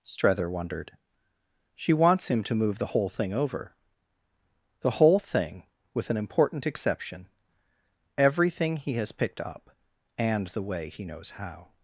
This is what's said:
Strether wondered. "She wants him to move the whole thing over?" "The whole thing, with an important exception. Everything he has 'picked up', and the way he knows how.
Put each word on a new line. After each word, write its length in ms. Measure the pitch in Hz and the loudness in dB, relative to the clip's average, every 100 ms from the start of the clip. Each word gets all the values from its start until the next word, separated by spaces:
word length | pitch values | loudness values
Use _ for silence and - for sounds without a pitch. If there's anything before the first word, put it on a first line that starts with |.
Strether 460 | - - 104 95 87 | -8 2 2 2 -2
wondered. 480 | 90 85 82 78 - _ _ _ _ _ _ _ | -4 -6 -8 -10 -18 _ _ _ _ _ _ _
"She 180 | - - | -6 0
wants 340 | 156 165 185 - | 4 6 4 0
him 160 | 120 | -2
to 100 | 104 | 0
move 240 | 110 110 98 | 0 0 0
the 140 | 95 | 0
whole 180 | 117 98 | 0 0
thing 240 | - 98 | -2 -2
over?" 420 | 107 143 73 - _ _ _ _ _ _ _ _ _ _ _ | -2 -2 -4 -10 _ _ _ _ _ _ _ _ _ _ _
"The 120 | 131 | -2
whole 280 | - 156 196 | 6 6 6
thing, 460 | - 110 80 90 - _ _ | 0 -2 -2 -8 -18 _ _
with 160 | 120 - | -6 -2
an 80 | 110 | -2
important 480 | 107 - 151 147 151 | 0 2 2 2 -4
exception. 640 | - - 87 - 90 95 _ _ _ _ _ _ _ _ - | -2 -2 -2 -8 -14 -18 _ _ _ _ _ _ _ _ 4
Everything 600 | 139 156 175 - 160 160 | 4 4 -2 0 -2 -2
he 160 | 143 | -4
has 180 | 117 107 | -2 -4
'picked 300 | - 120 - | -2 -4 -2
up', 300 | - - _ _ _ _ _ - | -10 -12 _ _ _ _ _ -2
and 300 | 113 107 92 | 0 0 -2
the 160 | 110 | -6
way 260 | 98 90 78 | -4 -6 -6
he 160 | - 92 | -8 -10
knows 260 | 80 82 | -8 -10
how. 380 | - 98 82 90 _ | -10 -12 -12 -20 _